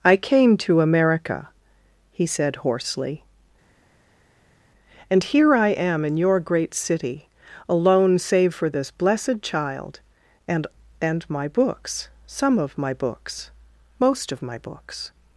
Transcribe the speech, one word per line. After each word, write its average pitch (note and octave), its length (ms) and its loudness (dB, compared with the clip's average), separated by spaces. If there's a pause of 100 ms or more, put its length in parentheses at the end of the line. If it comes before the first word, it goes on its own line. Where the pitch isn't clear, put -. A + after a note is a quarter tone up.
"I F#3 140 8
came B3 400 4
to E3 240 2
America," D#3+ 680 0 (600)
he - 160 -2
said D3 320 -4
hoarsely, C3 680 -6 (1900)
"and F#3+ 140 4
here D4+ 320 4
I G#3+ 140 2
am E3+ 360 -2
in D3+ 120 -2
your F#3 240 2
great E3 340 -2
city, D3 540 -6 (400)
alone F#3 500 4
save F#3 340 2
for D#3+ 160 -4
this C#3+ 220 -6
blessed G#3 540 -2
child, C#3+ 560 -8 (480)
and E3 180 -2 (360)
and E3 280 -4
my D3 180 -4
books - 600 -4 (160)
some C4+ 320 0
of D3 200 -2
my C3+ 180 -4
books - 560 -8 (480)
most C4 320 0
of C3 100 -8
my A#2+ 160 -10
books." - 540 -16 (260)